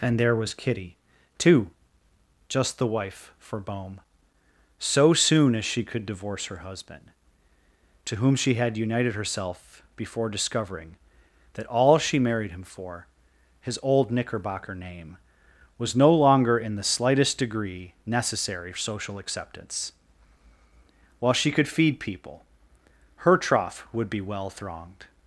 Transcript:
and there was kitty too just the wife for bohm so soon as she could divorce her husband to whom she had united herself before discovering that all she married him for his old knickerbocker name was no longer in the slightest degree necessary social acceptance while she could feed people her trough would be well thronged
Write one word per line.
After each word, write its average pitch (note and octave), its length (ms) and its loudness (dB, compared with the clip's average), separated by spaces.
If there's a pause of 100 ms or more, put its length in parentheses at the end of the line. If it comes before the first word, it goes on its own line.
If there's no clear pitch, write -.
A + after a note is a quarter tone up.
and A#2 180 0
there A#2+ 160 4
was A2 200 -4
kitty G2 400 -6 (420)
too D3 300 6 (840)
just - 300 -2
the B2+ 80 2
wife G#2+ 520 -6
for - 200 -12
bohm G2 400 -10 (800)
so D3+ 340 6
soon D3+ 400 4
as A2 100 -2
she - 200 -4
could G#2 240 -6
divorce G2+ 400 -8
her F2+ 180 -14
husband F#2 360 -16 (1040)
to - 100 -6
whom C3 200 2
she B2+ 200 2
had A#2 200 -2
united A2+ 380 -2
herself G2 720 -8 (100)
before A2+ 320 -6
discovering F#2 680 -6 (580)
that G#2+ 140 -12
all C3 320 6
she - 180 0
married A#2 320 0
him F2+ 160 -12
for F2+ 400 -14 (560)
his B2 220 -6
old C3+ 260 4
knickerbocker G#2 640 -4
name F2+ 440 -14 (600)
was A#2+ 180 -4
no C#3 160 8
longer C#3 460 6
in A2 200 -4
the G2+ 60 -8
slightest C3+ 540 2
degree G2+ 560 -6 (140)
necessary G#2+ 680 -4
social G#2 420 -8
acceptance - 760 -10 (1300)
while B2 140 2
she - 160 2
could C#3+ 180 2
feed D#3 340 2
people F2 420 -12 (760)
her F3+ 180 6
trough G2+ 560 0
would A2+ 160 -2
be G#2+ 100 -4
well G2 300 -8
thronged F2 560 -14 (200)